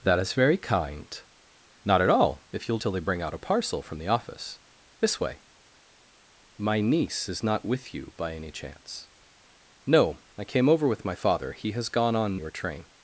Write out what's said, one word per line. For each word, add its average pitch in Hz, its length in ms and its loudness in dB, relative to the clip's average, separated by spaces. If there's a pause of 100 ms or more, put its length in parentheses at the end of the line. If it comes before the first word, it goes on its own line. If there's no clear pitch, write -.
"That 90 160 4
is 92 140 -2
very 139 240 4
kind" 76 640 -4 (640)
"Not 95 160 4
at 92 80 4
all, 151 420 2
if - 160 -6
you'll 113 120 0
till 107 120 -2
they 95 80 -2
bring 87 240 -2
out 78 100 -4
a 101 60 -10
parcel - 420 -2
from 78 180 -10
the 82 80 -6
office. - 520 -4 (400)
This 220 200 0
way." - 220 -4 (1160)
"My 107 240 0
niece 123 480 0
is 90 140 -6
not 110 220 0
with 123 280 -4
you - 240 -10
by 82 160 -4
any 78 180 -10
chance?" - 580 -14 (760)
"No; 127 340 4 (180)
I 104 80 -8
came 131 240 2
over 151 180 4
with 113 180 0
my 92 100 -2
father. 82 380 0
He - 200 -4
has 117 160 -4
gone 120 260 2
on 104 240 0
your 78 120 -8
train. 82 360 -8 (180)